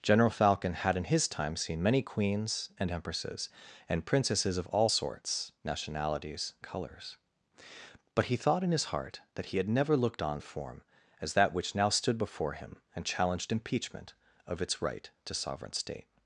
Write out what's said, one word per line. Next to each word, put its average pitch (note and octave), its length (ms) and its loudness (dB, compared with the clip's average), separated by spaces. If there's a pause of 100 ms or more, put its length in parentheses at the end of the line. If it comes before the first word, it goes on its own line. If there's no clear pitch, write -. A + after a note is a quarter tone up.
General G#2+ 300 6
Falcon G2 420 4
had F2+ 240 2
in F2+ 80 0
his D#3 220 2
time D#2 280 -2
seen E2 280 -2
many B2 180 4
queens G#2 680 -2 (100)
and F#2+ 100 0
empresses, - 600 -6 (380)
and E2+ 180 0
princesses G#2 520 2
of F2 100 -2
all A2 220 4
sorts, - 640 -2 (140)
nationalities, D2+ 960 -4
colours; - 600 -10 (1000)
but A2+ 80 4
he B2 100 0
thought E3+ 300 2
in F3 80 2
his D3+ 140 0
heart C#2+ 340 -6 (140)
that - 120 -6
he F#2+ 120 -4
had F#2 100 0
never C#3+ 280 4
looked A#2+ 240 0
on D2+ 200 -2
a C#2+ 40 -8
form C2+ 420 -10 (380)
as F2 120 -6
that G2 200 6
which F2 220 -2
now G2+ 140 4
stood - 280 2
before E2+ 360 -2
him - 240 -12 (180)
and F2 100 -6
challenged F2+ 460 0
impeachment - 640 -4 (320)
of F2 140 -4
its - 200 -4
right C2 300 -4 (140)
to - 100 -8
sovereign C2+ 380 -6
state. - 340 -8 (180)